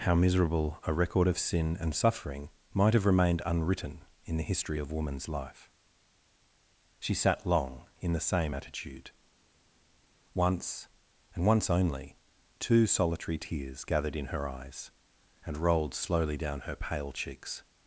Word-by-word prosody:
How 90 - +3
miserable 85 -3 +3
a - - +2
record 90 +2 +3
of 90 -1 +2
sin 80 -1 +1
and 80 -2 -2
suffering 75 -11 0 0.2
might 105 +3 +5
have 110 -4 +4
remained 90 -3 +5
unwritten 85 -1 -1 0.2
in 80 - -3
the 80 - -4
history 75 - -1
of 75 +1 -5
woman's 75 -3 -4
life! 70 -4 -8 1.3
She - - -1
sat - - +2
long 65 -1 0 0.2
in 85 -1 -1
the 80 - -1
same 80 -3 +1
attitude. 70 -1 -9 1.3
Once, 90 0 0 0.5
and 90 +4 0
once 110 -1 +5
only, 75 -7 0 0.4
two 115 -1 +6
solitary 85 -4 +1
tears 70 -5 -6
gathered 75 0 -1
in 70 -2 -4
her 70 +1 -4
eyes, 65 0 -10 0.6
and 75 - -5
rolled 80 -3 +2
slowly 80 -4 0
down 70 -3 -5
her - - -4
pale 70 -1 -5
cheeks. - - -7
80 Hz, 145 wpm, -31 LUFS, 75-90 Hz, 1.3 s, two